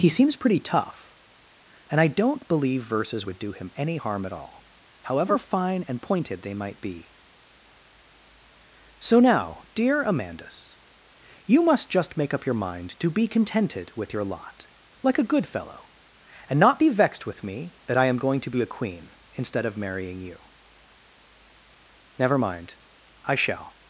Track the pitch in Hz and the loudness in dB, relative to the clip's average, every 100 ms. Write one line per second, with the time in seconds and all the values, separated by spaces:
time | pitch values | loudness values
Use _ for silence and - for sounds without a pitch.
0 | 175 - 285 - 254 180 - 160 - - | 4 6 2 4 2 2 2 -2 -2 -14
1 | - - - - _ _ - - - 151 | -20 -20 -20 -20 _ _ -20 -20 -2 2
2 | 165 170 233 294 - 160 139 131 113 110 | 2 2 0 -2 -2 0 0 -2 -2 -2
3 | 107 113 98 92 104 - 92 - 147 165 | -2 -6 -8 -8 -10 -8 -12 -6 -6 -4
4 | 110 101 95 87 69 - - - - - | -4 -4 -6 -10 -14 -20 -20 -20 -20 -20
5 | - 135 190 302 - 190 180 185 170 123 | -2 0 2 0 0 -2 0 -2 -4 -8
6 | - 190 147 90 101 101 101 - 101 85 | -2 -2 -2 -8 -8 -6 -8 -8 -10 -10
7 | - - _ _ - - - _ - _ | -14 -20 _ _ -20 -20 -20 _ -20 _
8 | _ _ - - - - - - - - | _ _ -20 -20 -20 -20 -20 -20 -20 -12
9 | - 233 247 170 82 - - - 240 294 | 4 6 8 4 0 -10 -10 -2 0 2
10 | 247 156 90 80 - - - - - - | 0 -2 -4 -12 -14 -16 -16 -18 -20 -20
11 | - - - - - 269 339 277 - 185 | -20 -20 -20 -14 4 4 6 4 2 0
12 | 160 - 143 135 135 113 95 87 90 - | 0 -2 -2 -2 -2 -2 -2 -6 -12 -4
13 | 165 160 226 226 208 220 196 - 85 - | -2 0 0 2 2 2 0 -4 -10 -8
14 | 104 107 98 85 - - - - _ - | -6 -4 -4 -6 -12 -20 -20 -20 _ -2
15 | 262 262 220 294 160 107 - 73 - - | 0 2 2 0 0 -8 -10 -18 -20 -20
16 | _ _ - - - 139 208 285 311 208 | _ _ -20 -20 -2 4 6 6 2 4
17 | 170 - - - 101 101 170 - - 123 | 2 2 -10 -8 -8 -8 -10 -14 0 2
18 | 131 127 135 135 131 123 110 - 113 87 | 4 2 0 -2 -2 -2 -2 -4 -6 -8
19 | 80 - - - 123 120 113 104 98 95 | -18 -20 -16 -8 -4 -2 -2 -4 -6 -4
20 | 92 92 92 82 - - - _ _ _ | -6 -8 -12 -14 -20 -20 -20 _ _ _
21 | _ _ _ _ - _ _ - - - | _ _ _ _ -20 _ _ -20 -20 -20
22 | _ - 127 139 107 87 87 - - _ | _ -2 2 2 0 -4 -12 -20 -20 _
23 | _ _ - 139 - 90 - - | _ _ -2 0 0 -4 -10 -20